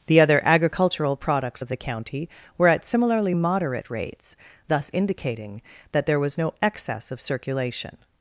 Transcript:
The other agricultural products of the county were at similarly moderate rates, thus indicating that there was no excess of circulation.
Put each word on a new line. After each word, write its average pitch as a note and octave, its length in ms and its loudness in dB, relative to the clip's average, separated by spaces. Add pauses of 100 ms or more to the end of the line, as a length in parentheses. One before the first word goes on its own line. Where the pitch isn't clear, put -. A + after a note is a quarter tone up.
The D#3+ 120 6
other D3+ 240 6
agricultural D#3+ 720 2
products C3 480 -2
of B2 80 -8
the B2+ 80 -4
county C3+ 520 -6 (280)
were F3 120 6
at - 180 2
similarly A3+ 480 2
moderate E3+ 560 -2
rates, - 460 -8 (320)
thus C#3+ 260 0
indicating A#2 680 -4 (300)
that C#3+ 140 0
there D3 140 2
was C#3+ 180 0
no E3 240 -2
excess C3+ 500 -2
of B2+ 100 -8
circulation. C3 760 -4 (240)